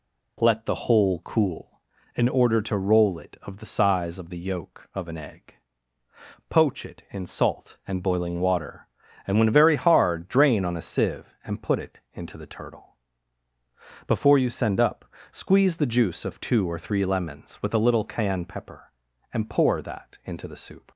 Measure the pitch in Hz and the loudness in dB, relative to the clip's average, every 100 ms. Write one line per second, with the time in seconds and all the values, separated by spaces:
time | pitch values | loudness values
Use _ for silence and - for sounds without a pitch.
0 | _ _ _ - 117 110 - 92 - 113 | _ _ _ 2 2 2 -2 -4 2 4
1 | 98 87 - 113 101 82 - _ _ _ | 4 0 -2 0 0 -2 -12 _ _ _
2 | _ - 120 127 120 113 104 104 95 110 | _ -2 0 4 4 2 0 -2 4 4
3 | 107 85 - - - 98 110 - 101 92 | 4 0 -12 -14 -12 -10 -8 0 2 2
4 | 85 87 87 90 90 92 - - - 98 | -2 -6 -10 -6 -4 -4 -6 -18 -10 -8
5 | 85 80 76 82 - _ _ _ _ _ | -6 -8 -10 -14 -20 _ _ _ _ _
6 | _ - - - _ 160 156 - 87 - | _ -20 -20 -20 _ 2 2 0 -14 -16
7 | _ 101 90 - 117 - - - - 92 | _ -8 -8 0 0 0 -16 -18 -6 -2
8 | 92 90 87 87 92 90 73 - - _ | 0 0 -2 0 0 0 -4 -14 -20 _
9 | _ - - 104 110 131 160 147 170 160 | _ -14 -2 2 4 4 4 4 4 4
10 | 95 85 82 123 147 107 92 87 - - | 2 -2 -2 2 4 2 0 -4 -4 -2
11 | 104 71 - _ - 104 - 104 71 - | -2 -2 -12 _ -8 -8 -2 -4 -4 -16
12 | _ - 85 80 76 - 73 - - _ | _ -12 -12 -12 -14 -12 -14 -16 -20 _
13 | _ _ _ _ _ _ _ _ - - | _ _ _ _ _ _ _ _ -20 -20
14 | - 107 143 143 127 - 113 98 117 - | -6 2 4 4 2 0 0 2 0 -2
15 | _ - - - - 196 190 165 139 117 | _ -20 -18 -16 2 4 4 0 0 2
16 | 104 - 98 - - 113 90 85 - 101 | 0 -2 -10 -8 -2 0 0 -4 -2 -2
17 | 95 95 87 73 - - 101 113 117 117 | 0 0 -2 -8 -16 -8 -2 0 2 2
18 | 101 - 104 92 85 98 - - - _ | -2 -2 -2 -2 -4 -10 -12 -18 -20 _
19 | _ _ _ 113 110 - 143 82 78 65 | _ _ _ -6 -2 2 2 2 -4 -10
20 | - - - 87 85 76 - 76 _ | -14 -16 -10 -8 -8 -12 -14 -16 _